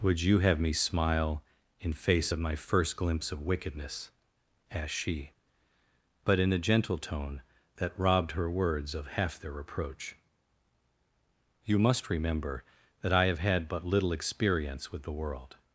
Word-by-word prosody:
"Would 90 -5 +3
you 100 +3 +6
have 95 -4 +5
me 80 -1 +1
smile 80 -2 +1 0.4
in 80 - -3
face 85 +2 +2
of 85 - -1
my 80 -2 -2
first 75 - +1
glimpse 80 -2 -1
of - - -6
wickedness," 75 -3 -5 0.6
asked - - -5
she, 75 -4 -3 0.9
but 100 -2 +5
in 95 +1 +4
a 95 - +3
gentle 105 0 +3
tone 70 -3 -7 0.4
that - - -4
robbed 95 -3 +3
her 85 0 -2
words 80 -5 -1
of 75 -3 -7
half - - -2
their - - -9
reproach. 70 0 -7 1.5
"You 105 -1 +2
must 120 +3 +4
remember 80 -5 -2 0.4
that 90 - 0
I 90 0 +7
have 90 -3 +1
had 90 -2 +1
but 90 0 -4
little 95 -1 +2
experience 75 -4 -1
with - - -9
the 80 - -7
world. 75 0 -7
85 Hz, 155 wpm, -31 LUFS, 75-95 Hz, 1.5 s, I